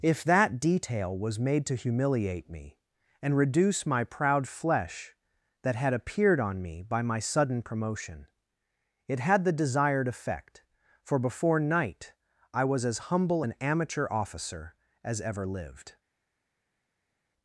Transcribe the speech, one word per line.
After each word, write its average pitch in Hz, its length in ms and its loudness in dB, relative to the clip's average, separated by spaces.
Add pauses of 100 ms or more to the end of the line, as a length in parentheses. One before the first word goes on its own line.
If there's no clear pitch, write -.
If 160 220 2
that 175 360 4
detail 120 560 0
was 104 220 -4
made 139 300 0
to 135 80 -2
humiliate 117 760 0
me, 73 300 -14 (420)
and 143 160 0
reduce 147 480 4
my 127 180 2
proud 143 440 0
flesh, - 680 -2 (460)
that 127 140 0
had 131 180 0
appeared 185 460 2
on 98 200 -2
me 85 220 -8
by 113 220 -2
my 117 160 0
sudden 127 420 0
promotion, 110 640 -6 (800)
it 135 120 -2
had 180 260 4
the 185 60 4
desired 143 560 2
effect, - 560 -8 (400)
for 139 160 0
before 156 400 2
night 151 540 -2 (380)
I 123 120 0
was 135 200 2
as 120 300 -2
humble 175 300 2
an 120 200 -2
amateur 147 480 -2
officer 87 680 -6 (260)
as 110 180 -4
ever 101 240 -4
lived. 85 500 -8 (1500)